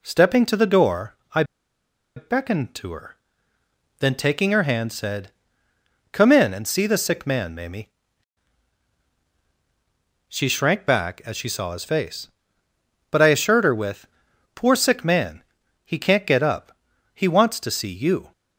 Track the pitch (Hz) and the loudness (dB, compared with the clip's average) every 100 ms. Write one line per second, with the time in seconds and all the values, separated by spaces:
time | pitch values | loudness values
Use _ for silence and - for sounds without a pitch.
0 | - - 185 247 226 208 220 190 120 87 | -4 4 4 4 2 0 2 4 4 0
1 | 107 _ _ 156 151 _ _ _ _ _ | -8 _ _ -4 -4 _ _ _ _ _
2 | _ - _ 254 269 180 120 - 92 80 | _ -20 _ -4 -2 -4 -4 -8 -12 -12
3 | - - _ _ _ _ _ _ _ _ | -16 -20 _ _ _ _ _ _ _ _
4 | 139 127 143 147 196 208 147 117 113 - | -2 0 -2 0 0 0 0 -2 -4 -6
5 | 104 101 98 _ _ _ _ _ _ _ | -6 -8 -10 _ _ _ _ _ _ _
6 | _ - 220 294 127 95 110 - 208 214 | _ 2 6 6 4 -2 -4 -2 0 0
7 | - 170 - 131 87 82 85 95 - _ | 0 -4 -2 -4 -4 -10 -10 -12 -14 _
8 | _ _ _ _ _ _ _ _ _ _ | _ _ _ _ _ _ _ _ _ _
9 | _ _ _ _ _ _ _ _ _ _ | _ _ _ _ _ _ _ _ _ _
10 | _ _ _ - 135 - 139 196 - 117 | _ _ _ -4 -4 0 0 0 0 0
11 | 87 - - 113 117 - 90 87 - 156 | 0 -10 -12 -10 -8 -6 -8 -8 -4 -4
12 | 95 - - _ _ _ _ _ _ _ | -4 -12 -16 _ _ _ _ _ _ _
13 | _ 151 156 143 - 233 185 110 104 - | _ 4 4 4 2 2 2 0 -4 -8
14 | _ _ _ _ _ - 240 262 - 247 | _ _ _ _ _ -2 2 4 2 0
15 | 160 175 92 80 _ _ _ _ _ 160 | 0 0 -2 -10 _ _ _ _ _ -6
16 | - 202 202 131 151 95 _ _ _ _ | 0 0 2 2 2 -2 _ _ _ _
17 | _ _ 185 175 226 - 117 - 101 90 | _ _ 0 2 2 0 -8 -6 -8 -4
18 | 147 185 - _ _ | -2 -2 -4 _ _